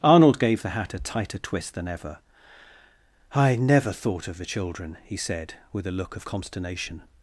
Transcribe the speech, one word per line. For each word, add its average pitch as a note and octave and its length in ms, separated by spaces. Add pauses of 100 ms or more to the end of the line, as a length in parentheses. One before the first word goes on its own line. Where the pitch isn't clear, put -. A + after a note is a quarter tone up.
Arnold D#3 360
gave A2+ 220
the G2 80
hat G2 240
a F#2 60
tighter - 380
twist - 380
than F2 120
ever. D#2+ 320 (1120)
"I C#3 220
never B2+ 380
thought F#2 340
of E2+ 100
the F2+ 80
children," F2 580
he - 120
said, E2+ 380 (180)
with G2 140
a F#2 60
look F#2 240
of - 120
consternation. F2+ 800 (200)